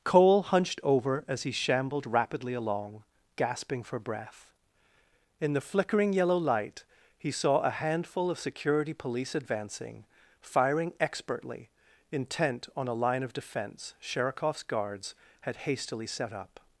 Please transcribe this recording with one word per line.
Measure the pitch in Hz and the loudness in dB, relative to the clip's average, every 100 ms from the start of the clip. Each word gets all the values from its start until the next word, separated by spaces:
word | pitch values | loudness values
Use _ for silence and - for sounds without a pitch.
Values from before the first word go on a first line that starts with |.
Cole | - 180 185 202 | 8 8 10 6
hunched | 180 180 180 - | 4 2 2 -2
over | 147 135 131 139 - | 2 2 2 -4 -4
as | 131 | -6
he | 143 | -4
shambled | 110 - 131 135 143 120 | -2 2 2 2 -4 2
rapidly | 120 113 156 123 | 2 2 -4 -6
along, | 123 110 101 104 107 _ _ _ | -4 -2 -2 -4 -14 _ _ _
gasping | - 123 123 - 131 | -2 -2 -2 -6 -8
for | 113 123 | -6 -8
breath. | 107 107 110 - - _ _ _ _ _ _ _ _ _ | -6 -8 -8 -18 -20 _ _ _ _ _ _ _ _ _
In | 151 | 0
the | 143 | 0
flickering | - 190 185 208 202 | 2 2 4 2 4
yellow | 190 180 180 | 4 4 4
light | 151 113 104 - - _ _ _ | 4 2 0 -10 -20 _ _ _
he | 147 | -6
saw | - 151 139 | 0 4 4
a | - | 2
handful | - 156 165 170 - 180 | 0 -2 -2 -2 -2 -2
of | 165 | -2
Security | - - 147 151 151 | -6 -4 0 2 0
police | 151 131 120 131 | -6 -4 -4 -2
advancing, | 156 127 110 104 - 117 113 - _ _ _ | -6 -2 -4 -4 -10 -12 -12 -20 _ _ _
firing | - 139 131 151 165 - | 0 2 4 2 -2 -2
expertly, | 156 - - 120 127 120 113 _ _ _ _ | -2 -2 -6 -6 -6 -12 -14 _ _ _ _
intent | 143 127 - 156 120 - | -4 -4 0 0 0 -8
on | - 127 | -6 -4
a | |
line | 117 120 131 | 0 0 0
of | 127 | -4
defense | 131 - 123 104 - - - | -8 -6 -6 -6 -10 -16 -14
Sherikov's | - - 127 - 156 151 | -8 -2 -2 0 -4 -4
guards | - 117 101 101 - - - _ | -4 -4 -4 -8 -12 -14 -20 _
had | - 117 | -10 -6
hastily | - 135 - 117 113 | -4 -4 -4 -8 -8
set | - 117 | -6 -6
up. | 104 95 - _ _ | -8 -14 -20 _ _